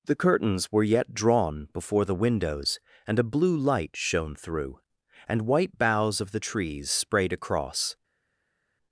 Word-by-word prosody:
The 145 - +1
curtains 110 - +2
were 105 0 +4
yet 115 +5 +2
drawn 105 -10 +2
before 100 +4 0
the 95 - -1
windows 90 -10 0 0.3
and 110 +3 0
a - - +5
blue 155 +10 +2
light 135 - 0
shone 75 -2 -2
through, 65 -1 -7 0.5
and 110 0 -1
white 150 +11 +1
boughs 110 -3 +2
of 105 -3 -6
the 110 - -3
trees 80 - -5
sprayed - - +2
across. - - -2
105 Hz, 150 wpm, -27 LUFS, 85-120 Hz, 0.5 s, a